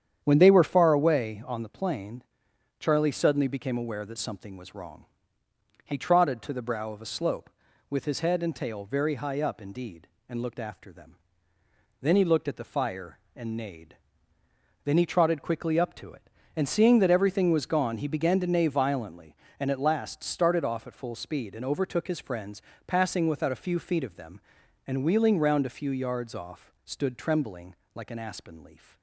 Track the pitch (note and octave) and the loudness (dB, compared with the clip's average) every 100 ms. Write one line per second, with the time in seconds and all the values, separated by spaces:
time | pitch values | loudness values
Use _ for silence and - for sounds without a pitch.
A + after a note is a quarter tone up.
0 | _ _ - D3 F#3+ F#3+ D#3+ F#3 E3+ D3 | _ _ 4 8 10 10 6 6 6 4
1 | D#3 D3 A2 G#2 C3 A#2 A2+ - F#3+ B2 | 2 2 -2 -8 -8 -8 -8 -6 -4 -4
2 | G2+ A#2+ _ _ _ _ _ _ - D3+ | -8 -12 _ _ _ _ _ _ 0 2
3 | D3+ - D#3+ C#3+ C3+ B2 C3+ A#2+ A#2+ G#2 | 2 2 2 4 0 -2 -4 -4 -4 -6
4 | G#2 A2+ - G#2 G#2+ F#2+ F2+ G2+ F2 D#2 | -8 -8 -8 -10 -12 -14 -14 -14 -14 -16
5 | D#2+ _ _ _ _ _ _ _ _ C#3+ | -20 _ _ _ _ _ _ _ _ -8
6 | - F3+ E3 A#2+ - B2+ A#2 A2 A2 G#2 | 4 6 6 0 -6 -6 -4 -4 -4 -8
7 | A2 - E3 G2 - _ _ _ _ C#3 | -12 -4 -4 -4 -10 _ _ _ _ -4
8 | - C#3+ E3 F3+ E3+ - C3 G#2+ G2+ C#3 | -4 -2 0 0 -2 -4 -8 -8 -6 -2
9 | D3+ C3 C#3 C#3 D3 G#2 G2 G#2 A#2+ E2+ | -2 -4 -4 -2 -4 -6 -12 -10 -10 -12
10 | _ _ - A#2+ A#2+ - A2 G2 G2+ E2+ | _ _ -10 -6 -6 -6 -10 -10 -20 -20
11 | C#2+ D2+ _ _ _ _ _ _ _ _ | -20 _ _ _ _ _ _ _ _ _
12 | C#3 G3 F3+ D#3+ D3 B2 A#2 D3 B2 F#2+ | 2 4 4 2 0 -8 -6 -2 -2 -4
13 | F2 - _ - A#2 A2+ A2 E2 D#2+ - | -12 -18 _ -10 -8 -6 -8 -12 -20 -20
14 | _ _ _ _ _ _ _ _ - D#3 | _ _ _ _ _ _ _ _ 0 2
15 | F3 - E3 D#3+ - D#3+ E3 D#3+ E3+ - | 2 4 4 2 -2 -4 0 0 -2 -4
16 | F#2 - _ _ _ - C#3+ - A3+ A#3+ | -16 -18 _ _ _ -4 -2 4 6 6
17 | F#3 F3+ G3 F#3+ F3+ D#3+ - D#3 B2 A2 | 6 4 2 2 2 2 0 -2 0 -4
18 | C#3 D3 E3 F#3 F3 F3 D#3+ C3+ C3+ C#3 | -4 -2 0 2 2 2 2 2 0 -2
19 | G#2 E2+ D#2+ _ - _ C#3 C3+ D3 D#3 | -6 -12 -20 _ -20 _ -2 0 0 0
20 | A2 - - - E3+ E3+ C3+ A2+ C3 - | -6 -12 -12 0 2 2 -2 -4 -8 -10
21 | B2 A#2 - D3+ A2 G#2+ C3 D3 F#3 F3 | -10 -10 -6 -6 -6 -8 -4 -2 0 -2
22 | - E3+ - A#2 G2+ G#2+ - - - F3+ | -4 -8 -6 -6 -6 -14 -20 -20 -2 0
23 | F#3 F#3 E3 D3 D3 C3 - F3 - E3+ | 2 2 0 0 -2 -2 -4 -4 -2 -4
24 | B2+ - E2 G2 _ _ _ _ - C3 | -4 -10 -16 -16 _ _ _ _ -6 -2
25 | C#3+ G#3+ A3+ F#3+ D3 D3 C3 - C#3+ C3 | 2 4 4 4 4 2 0 -4 -6 -4
26 | B2+ B2 A#2+ G#2 F2 F2+ _ _ - - | -4 -4 -6 -8 -10 -14 _ _ -18 -4
27 | C3+ B2 - D#3 A#2+ F2+ F2+ - _ A2+ | -4 -2 -2 0 -2 -8 -16 -20 _ -14
28 | A2 A2+ A2 - - E2 D#2+ E2 _ _ | -10 -8 -10 -12 -16 -18 -20 -20 _ _